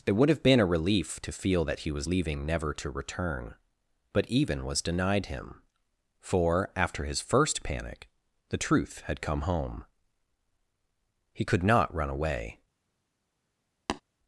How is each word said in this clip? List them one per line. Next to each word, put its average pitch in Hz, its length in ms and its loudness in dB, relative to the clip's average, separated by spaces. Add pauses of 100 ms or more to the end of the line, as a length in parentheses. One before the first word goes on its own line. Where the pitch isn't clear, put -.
It 107 80 2
would 127 160 6
have 156 120 2
been 131 180 8
a 107 60 6
relief 85 560 2
to - 100 -8
feel 90 340 2
that 69 140 -4
he 78 120 -4
was 73 180 -4
leaving 80 400 -2
never 78 280 0
to - 160 -8
return; 69 640 -6 (580)
but 101 160 0
even 90 360 0
was 69 160 -2
denied 92 460 0
him, 55 360 -12 (580)
for, 87 560 2
after 85 280 -2
his 71 160 -4
first - 420 0
panic, - 460 -8 (420)
the 98 60 -2
truth - 500 0
had 78 140 -6
come 73 220 -2
home. 69 420 -4 (1500)
He - 120 -4
could 90 200 2
not 104 300 4
run 76 160 -2
away. 67 520 -4 (1700)